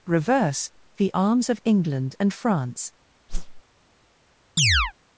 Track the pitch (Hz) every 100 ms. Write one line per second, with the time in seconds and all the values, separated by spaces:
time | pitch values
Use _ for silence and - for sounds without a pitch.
0 | - 170 156 269 175 139 - - - -
1 | 196 - 196 247 240 226 220 208 165 135
2 | 131 - 202 - 240 175 127 120 - _
3 | _ _ _ - - - _ _ _ _
4 | _ _ _ _ _ - 139 1077 1017 -
5 | _